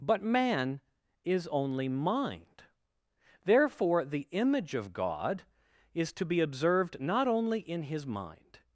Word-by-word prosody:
But 200 +8 +2
man 220 - +2 0.4
is 180 -1 0
only 135 -2 -1
mind. 160 - -2 0.8
Therefore 215 - +5
the 140 +1 -5
image 235 - +1
of 100 -5 -4
God 95 - -3 0.5
is 165 -1 -1
to 190 - -3
be 175 0 +1
observed 165 +2 +2
not 245 - +1
only 225 -1 +2
in 170 -3 -6
his 150 -1 -6
mind. 100 -8 -10
170 Hz, 130 wpm, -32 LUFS, 140-220 Hz, 0.8 s, Therefore